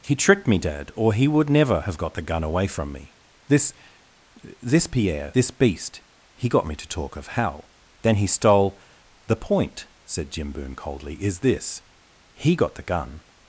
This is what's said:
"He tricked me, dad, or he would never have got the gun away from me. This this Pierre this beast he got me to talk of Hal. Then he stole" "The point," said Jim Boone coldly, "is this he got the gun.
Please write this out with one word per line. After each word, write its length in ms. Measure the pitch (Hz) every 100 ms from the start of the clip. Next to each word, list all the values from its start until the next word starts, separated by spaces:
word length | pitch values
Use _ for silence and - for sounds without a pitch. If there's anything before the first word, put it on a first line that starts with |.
"He 120 | -
tricked 320 | 143 - 196 135
me, 100 | 95
dad, 340 | 85 73 71
or 180 | - 110
he 140 | 104 139
would 220 | 151 147
never 320 | 147 143 87
have 180 | 80 80
got 160 | 82
the 80 | -
gun 220 | 78 82
away 240 | 78 87 98
from 240 | - 73
me. 240 | 69 69 _ _ _ -
This 260 | 143 - - - _ _ _ _ - 113 -
this 260 | 123 156 -
Pierre 460 | 127 98 73 73
this 180 | 127 -
beast 500 | - 127 82 - - _ _ _
he 140 | - 120
got 180 | 131 78
me 80 |
to 140 | 76 -
talk 280 | - 69 -
of 120 | -
Hal. 420 | - 107 71 - _ _ _
Then 140 | 113 107
he 100 | 98
stole" 520 | - 113 101 98 - - - _ _ -
"The 80 | 113
point," 500 | - 196 98 - - _
said 260 | - - 73
Jim 200 | 80 73
Boone 240 | 71 67
coldly, 400 | 67 - 69 73 80
"is 160 | 101 90
this 440 | 131 101 - - _ _ _ _ _
he 220 | - 147 175
got 180 | 92
the 80 | -
gun. 380 | - 87 69 76 _ _